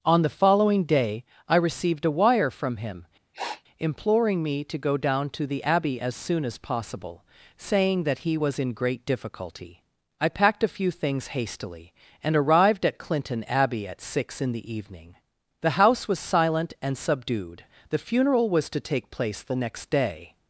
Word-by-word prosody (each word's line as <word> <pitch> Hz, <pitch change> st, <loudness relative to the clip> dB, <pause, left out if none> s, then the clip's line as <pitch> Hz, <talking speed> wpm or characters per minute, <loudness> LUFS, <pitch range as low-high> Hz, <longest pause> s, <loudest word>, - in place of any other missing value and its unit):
On 165 Hz, +1 st, +5 dB
the 150 Hz, -, +2 dB
following 200 Hz, +1 st, +5 dB
day 125 Hz, -7 st, +1 dB, 0.2 s
I 170 Hz, -, +5 dB
received 170 Hz, -2 st, 0 dB
a 165 Hz, -, +4 dB
wire 210 Hz, +8 st, +4 dB
from 130 Hz, -5 st, -5 dB
him, 100 Hz, -6 st, -9 dB, 0.7 s
imploring 205 Hz, -, +1 dB
me 145 Hz, -2 st, -3 dB
to 155 Hz, +2 st, -7 dB
go 140 Hz, 0 st, 0 dB
down 140 Hz, 0 st, 0 dB
to 150 Hz, 0 st, -4 dB
the 140 Hz, 0 st, -5 dB
Abbey 150 Hz, -5 st, +1 dB
as 125 Hz, -1 st, -4 dB
soon 165 Hz, -5 st, -2 dB
as 120 Hz, -, -6 dB
possible, 120 Hz, -5 st, -7 dB, 0.4 s
saying 190 Hz, -3 st, +1 dB
that 135 Hz, -4 st, -1 dB
he 160 Hz, 0 st, -1 dB
was 145 Hz, -3 st, -1 dB
in 130 Hz, -3 st, -1 dB
great 125 Hz, +2 st, -3 dB
difficulty. 90 Hz, -9 st, -7 dB, 0.4 s
I 155 Hz, -, +3 dB
packed 205 Hz, +5 st, +3 dB
a 225 Hz, -, +4 dB
few 190 Hz, -2 st, -2 dB
things 140 Hz, -6 st, -3 dB
hastily, 95 Hz, -, -7 dB, 0.3 s
and 155 Hz, +1 st, +1 dB
arrived 170 Hz, +8 st, +5 dB
at -, -, -1 dB
Clinton 135 Hz, -8 st, -4 dB
Abbey 120 Hz, -5 st, 0 dB
at 90 Hz, -, -12 dB
six -, -, -5 dB
in 130 Hz, -3 st, -1 dB
the 115 Hz, -1 st, -8 dB
evening. 95 Hz, -6 st, -12 dB, 0.5 s
The 165 Hz, -, +3 dB
house 210 Hz, +8 st, +5 dB
was 195 Hz, -5 st, -1 dB
silent 165 Hz, -2 st, +1 dB
and 135 Hz, 0 st, -3 dB
subdued 120 Hz, -, -4 dB, 0.2 s
the 155 Hz, -, -1 dB
funeral 245 Hz, -, +2 dB
was 160 Hz, -6 st, +1 dB
to 150 Hz, -, -3 dB
take 140 Hz, -5 st, -4 dB
place 110 Hz, -6 st, -5 dB
the 130 Hz, -1 st, -4 dB
next 120 Hz, -3 st, -6 dB
day. -, -, -1 dB
145 Hz, 175 wpm, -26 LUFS, 125-170 Hz, 0.7 s, On